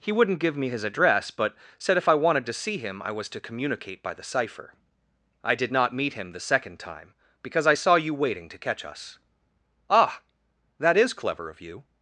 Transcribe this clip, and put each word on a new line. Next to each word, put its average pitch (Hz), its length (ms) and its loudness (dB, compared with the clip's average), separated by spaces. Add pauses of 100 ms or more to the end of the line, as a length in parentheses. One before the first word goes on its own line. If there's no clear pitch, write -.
He 208 100 -4
wouldn't 202 280 4
give 151 180 0
me 131 120 -2
his 117 140 -4
address, 110 460 4
but - 260 -2 (220)
said - 180 2
if 180 140 4
I 160 60 8
wanted 147 320 2
to 117 60 -4
see 208 260 -6
him 98 240 -8
I 104 80 -4
was 107 180 -6
to 110 100 -10
communicate 117 600 -6
by 90 140 -6
the - 80 -16
cipher. - 500 -6 (680)
I 120 100 2
did 120 200 0
not 127 220 2
meet 135 200 -4
him 92 180 -12
the 85 80 -12
second 104 400 -2
time, 82 340 -16 (300)
because 151 240 0
I 151 80 6
saw 175 220 4
you 156 180 -2
waiting 107 360 -2
to - 80 -18
catch - 280 -6
us." - 320 -16 (720)
"Ah! 208 320 4 (560)
That 165 180 2
is 247 180 2
clever 82 360 -6
of 78 100 -20
you." 85 240 -14 (180)